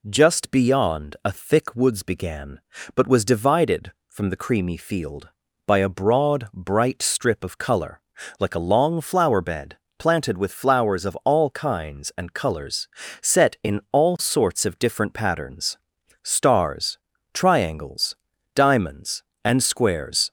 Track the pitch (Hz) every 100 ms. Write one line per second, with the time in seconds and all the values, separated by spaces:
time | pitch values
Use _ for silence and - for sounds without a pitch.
0 | 104 107 156 - - 135 120 135 98 78
1 | 73 - 101 - - 156 - 117 131 101
2 | - 90 90 76 71 69 _ - - -
3 | 123 127 104 113 127 165 139 85 - _
4 | _ - 101 90 - 117 87 85 - 98
5 | 73 71 - _ _ _ - 101 95 90
6 | 98 123 147 147 110 92 90 104 123 -
7 | - - 123 104 92 - - 107 76 -
8 | _ - - - 98 85 85 110 147 165
9 | - 180 165 101 87 78 69 - _ _
10 | 160 165 135 92 98 - 131 127 110 95
11 | 98 82 131 151 147 - 151 92 76 71
12 | 73 - 87 - 135 82 71 - - -
13 | - - - 185 143 - 107 101 _ 139
14 | 165 180 - 151 101 - 104 - 120 -
15 | 104 - 107 82 67 82 - - _ _
16 | _ _ - - 147 110 80 71 - -
17 | _ _ _ - 185 165 85 78 73 -
18 | - - _ _ _ - 139 131 82 71
19 | - - _ _ - 127 - - 113 82
20 | 65 - -